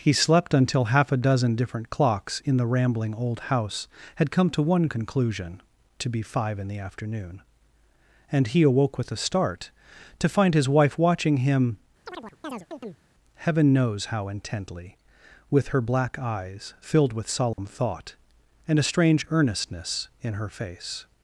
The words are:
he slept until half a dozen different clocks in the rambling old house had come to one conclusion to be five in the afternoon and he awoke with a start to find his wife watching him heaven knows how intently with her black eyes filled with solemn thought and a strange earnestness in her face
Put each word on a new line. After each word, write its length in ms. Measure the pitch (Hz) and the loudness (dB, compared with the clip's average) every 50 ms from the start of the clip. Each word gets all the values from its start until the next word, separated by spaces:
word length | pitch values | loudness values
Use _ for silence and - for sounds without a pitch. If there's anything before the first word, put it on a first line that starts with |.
he 120 | - 151 135 | 4 2 2
slept 420 | - - - 160 175 170 - - | 2 4 4 4 4 4 4 4
until 300 | 139 131 123 - 135 123 | 4 4 4 2 0 2
half 260 | 104 127 143 143 - | 4 4 2 4 2
a 60 | 143 | 0
dozen 380 | 127 120 135 135 127 123 120 113 | 0 2 2 2 4 2 0 0
different 360 | 113 127 - - 117 110 _ | 0 -2 -4 -6 -12 -10 _
clocks 500 | - - 151 123 107 98 _ - - - _ | -2 0 2 2 2 0 _ -8 -10 -6 _
in 100 | 147 135 | 0 2
the 100 | 127 123 | 2 2
rambling 480 | 117 123 127 127 123 117 113 110 110 110 | 2 2 2 2 0 0 0 -2 -4 -4
old 280 | 110 123 120 120 - | -4 -4 -4 -4 -6
house 440 | - - 139 123 110 104 - - - _ _ - - - - | -4 -2 -2 -2 -2 -4 -6 -10 -12 _ _ -20 -20 -20 -2
had 160 | - 160 139 | -2 -2 0
come 180 | - 185 185 175 | 2 2 2 2
to 100 | - - | 2 0
one 260 | 147 156 - 175 170 | 0 2 2 2 2
conclusion 720 | 143 - 117 110 - - 139 123 113 104 98 90 85 87 - _ _ _ _ _ _ _ _ | 0 -2 -4 -6 -2 0 0 0 0 -2 -4 -8 -12 -12 -16 _ _ _ _ _ _ _ _
to 80 | - 127 | -6 -4
be 120 | 117 113 | -4 -4
five 380 | 110 - - 139 110 107 107 101 | -6 -4 -4 -4 -2 -2 -4 -6
in 80 | 98 | -6
the 140 | 98 104 101 | -8 -8 -8
afternoon 600 | 98 92 - - 107 107 113 110 95 85 90 98 _ _ _ _ _ _ _ _ _ _ _ _ _ _ _ _ _ _ | -10 -10 -12 -10 -10 -8 -8 -8 -8 -10 -14 -18 _ _ _ _ _ _ _ _ _ _ _ _ _ _ _ _ _ _
and 160 | - 139 131 110 | 0 0 0 2
he 140 | 127 170 | 4 4
awoke 360 | 160 143 123 131 139 139 - - | 6 6 6 4 2 2 0 -6
with 140 | 123 - | -8 -6
a 40 | - | -6
start 540 | - - - - 185 175 107 87 _ - - _ _ _ - - - - - - _ | -6 -6 -2 -2 0 -2 -2 -4 _ -14 -20 _ _ _ -20 -20 -20 -20 -20 -6 _
to 100 | - 165 | -2 0
find 240 | - 202 196 185 | 2 4 4 4
his 160 | 156 156 135 131 | 4 2 2 4
wife 300 | 139 151 147 135 - - | 4 4 4 4 2 2
watching 380 | 165 175 170 - - 156 147 | 2 2 2 2 2 0 2
him 400 | 131 123 139 139 135 127 120 107 - _ _ _ _ _ 466 359 349 226 214 - _ - 302 262 208 175 _ 330 269 - 208 160 _ _ _ _ _ _ _ _ | 2 2 2 2 2 2 0 0 -6 _ _ _ _ _ -16 -14 -14 -14 -16 -18 _ -12 -12 -12 -12 -12 _ -16 -14 -14 -14 -16 _ _ _ _ _ _ _ _
heaven 360 | _ - 170 160 160 151 143 | _ -4 0 2 4 6 6
knows 340 | 135 135 127 117 104 101 - | 6 6 4 0 -2 -6 -6
how 200 | - 117 110 98 | -6 -6 -6 -6
intently 720 | 98 101 101 - - - 107 95 - 85 87 87 95 _ _ _ _ _ _ _ - - - _ _ | -6 -8 -10 -8 -8 -8 -8 -8 -10 -12 -14 -14 -16 _ _ _ _ _ _ _ -20 -20 -20 _ _
with 160 | 143 143 123 - | 0 0 2 2
her 120 | - 135 | -2 -2
black 380 | 117 113 123 131 127 123 - - | -2 0 -2 -2 -2 -2 -6 -8
eyes 560 | 135 120 110 98 92 92 98 101 - - - _ | -8 -6 -6 -6 -8 -10 -14 -14 -16 -18 -20 _
filled 320 | - - - 156 147 127 | -8 0 2 4 4 2
with 180 | 110 110 104 - | 0 -6 -6 -6
solemn 360 | - - 127 117 110 - 101 | -4 -2 -2 -2 -2 -4 -8
thought 500 | 101 - - 127 110 87 - - - - _ _ _ _ _ _ _ _ _ _ | -12 -6 -4 -4 -4 -4 -8 -12 -18 -20 _ _ _ _ _ _ _ _ _ _
and 140 | - 156 151 | 0 2 2
a 100 | 135 - | 2 2
strange 380 | - 185 170 165 156 147 - - | 2 4 4 4 4 4 2 0
earnestness 760 | 156 160 151 120 98 - - _ 95 82 85 - - - - - _ _ | 0 2 2 2 0 -4 -8 _ -10 -12 -10 -8 -8 -8 -10 -12 _ _
in 120 | - 117 | -8 -6
her 160 | 104 104 110 101 | -6 -6 -6 -8
face 580 | - - 117 90 87 - - - - - - _ _ _ | -8 -10 -10 -10 -10 -14 -12 -12 -12 -12 -14 _ _ _